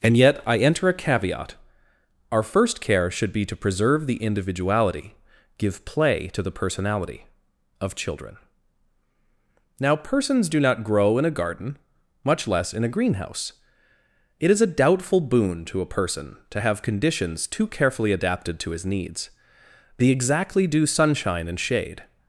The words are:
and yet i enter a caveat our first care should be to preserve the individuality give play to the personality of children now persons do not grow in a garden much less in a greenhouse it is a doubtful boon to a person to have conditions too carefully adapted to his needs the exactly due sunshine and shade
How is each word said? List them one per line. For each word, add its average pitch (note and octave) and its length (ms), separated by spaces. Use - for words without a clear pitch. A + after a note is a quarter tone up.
and A#2 160
yet C3+ 280
i A#2 120
enter D#3 320
a F3+ 40
caveat G#2 600
our A2 120
first A#3 380
care F2+ 300
should G#2 220
be G#2 120
to F#2+ 100
preserve A2+ 520
the B2 140
individuality G2 960
give - 280
play D3 440
to - 120
the F#2 100
personality F#2+ 760
of G2 160
children C2+ 420
now C#3 160
persons B3+ 540
do D#3 100
not B2+ 240
grow G#2 340
in C#3+ 80
a E3 60
garden F#2 460
much D3+ 240
less F2 260
in A2+ 100
a A#2 60
greenhouse D3 640
it E3+ 120
is G#3 100
a A3+ 60
doubtful F3+ 520
boon G#2+ 460
to F#2+ 160
a F2 60
person D2+ 500
to G#2 100
have G#2 220
conditions G2+ 680
too G#3+ 200
carefully B2 440
adapted F2+ 480
to E2 120
his E2 140
needs F#2+ 440
the B2+ 140
exactly D3+ 560
due D#3 180
sunshine G#2 600
and F2 120
shade F2 440